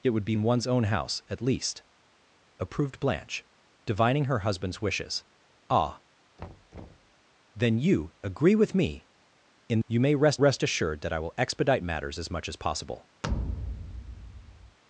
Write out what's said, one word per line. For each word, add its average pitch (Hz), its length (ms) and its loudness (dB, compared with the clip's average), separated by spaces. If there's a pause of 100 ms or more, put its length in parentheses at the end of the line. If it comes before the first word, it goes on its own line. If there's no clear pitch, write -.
"It 131 80 4
would 107 140 0
be 110 100 2
in 107 100 2
one's 117 260 2
own 127 160 2
house, 92 440 -2
at 101 140 -6
least," 113 400 -2 (760)
approved 135 400 -4
Blanche, 110 440 -2 (400)
divining 117 420 2
her 123 140 0
husband's 92 400 -2
wishes. - 440 -4 (440)
"Ah! 85 340 0 (1500)
then 113 260 2
you 123 340 2 (100)
agree 135 320 4
with 214 200 2
me! 82 320 0 (600)
In 110 180 2
you 117 140 0
may 143 160 4
rest 139 260 4
rest 139 280 4
assured 80 380 -2
that 85 120 -4
I 82 60 -2
will 80 180 -6
expedite 127 460 0
matters 76 360 -4
as 85 120 -8
much 82 180 -6
as 80 80 -8
possible." - 540 -6 (1800)